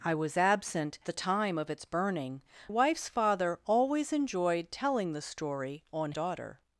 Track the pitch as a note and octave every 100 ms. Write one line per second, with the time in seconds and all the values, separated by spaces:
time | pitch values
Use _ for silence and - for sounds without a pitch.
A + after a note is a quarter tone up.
0 | F3 D#3+ D#3 F3 F#3 G#3 - E3 D3+ -
1 | - - F#3 G3+ G#3 D#3+ D3+ D3+ - E3
2 | G3 F3 C3 C3+ _ - - G#3+ C#4 D#4+
3 | - B3 G#3+ G3 F3 E3+ - A3+ C4+ D4+
4 | D4 D4+ C#4 F#3 F3 E3+ E3+ - C#4 B3+
5 | F#3 D3+ - - D3+ C#3 C3+ D3 _ D#3+
6 | D#3 D3+ F3 E3+ A2 - _